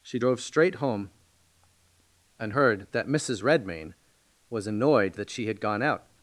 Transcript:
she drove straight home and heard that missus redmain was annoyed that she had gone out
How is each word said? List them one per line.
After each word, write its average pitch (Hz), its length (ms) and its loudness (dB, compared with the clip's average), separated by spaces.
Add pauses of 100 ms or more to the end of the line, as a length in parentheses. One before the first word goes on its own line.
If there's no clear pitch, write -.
she - 180 -6
drove 120 220 2
straight 175 360 2
home 110 360 -4 (1300)
and 107 140 -6
heard 110 420 2
that 110 160 -2
missus 127 340 -2
redmain 95 540 0 (560)
was 107 160 -6
annoyed 107 480 4
that 101 160 -8
she 117 160 -6
had 107 140 -4
gone 104 240 -2
out 139 220 -2 (160)